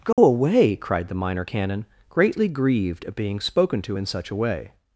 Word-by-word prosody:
"Go 230 Hz, +1 st, +5 dB
away!" 135 Hz, -, +5 dB
cried 90 Hz, -2 st, -3 dB
the 95 Hz, -, -8 dB
Minor 95 Hz, -1 st, -3 dB
Canon, 100 Hz, +2 st, -4 dB, 0.2 s
greatly 210 Hz, +5 st, +3 dB
grieved 130 Hz, -, -1 dB
at 90 Hz, -, -11 dB
being 100 Hz, -2 st, -4 dB
spoken 175 Hz, -, +1 dB
to 100 Hz, 0 st, -5 dB
in 95 Hz, 0 st, -5 dB
such 90 Hz, -1 st, -6 dB
a -, -, -6 dB
way. 110 Hz, -4 st, -3 dB
100 Hz, 195 wpm, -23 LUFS, 95-135 Hz, 0.2 s, Go